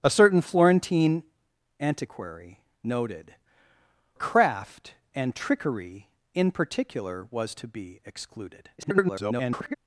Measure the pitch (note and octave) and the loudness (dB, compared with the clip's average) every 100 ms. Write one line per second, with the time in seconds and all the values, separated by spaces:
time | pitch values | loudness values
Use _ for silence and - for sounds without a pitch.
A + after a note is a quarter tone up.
0 | C#3+ - G#3 F#3 - F3 F3 F3+ - E3+ | 2 6 6 6 2 4 6 6 2 2
1 | D#3+ E3 - _ _ _ _ _ C#3+ C#3+ | 2 0 -6 _ _ _ _ _ -4 -4
2 | - - F2+ E2 F2 F#2 _ _ A2+ B2 | -8 -10 -14 -14 -18 -20 _ _ -6 -4
3 | A#2 E2+ D#2+ _ _ _ _ _ _ _ | -4 -8 -16 _ _ _ _ _ _ _
4 | _ _ - A3+ F#3 G2+ G2+ - - _ | _ _ 0 2 2 0 -12 -20 -20 _
5 | _ C#3 B2+ - - C#4 D#3 A2+ F2+ G2 | _ -6 -6 -6 -4 -2 -2 -6 -10 -16
6 | _ _ _ F3+ F#3 - E3 - C4 B2+ | _ _ _ 0 0 0 -4 -4 -6 -6
7 | F#2+ F2+ G2+ A#2 A2 - A#2+ A2 F2+ F2+ | -6 -8 -8 -6 -6 -8 -14 -12 -14 -16
8 | - - - - F#2+ - - - - G3 | -18 -16 -16 -14 -14 -16 -20 -14 2 2
9 | F#3 F#2+ G#2 A#2+ B2+ A#2+ - C#4+ | 2 -2 -2 -2 -2 -4 -8 -12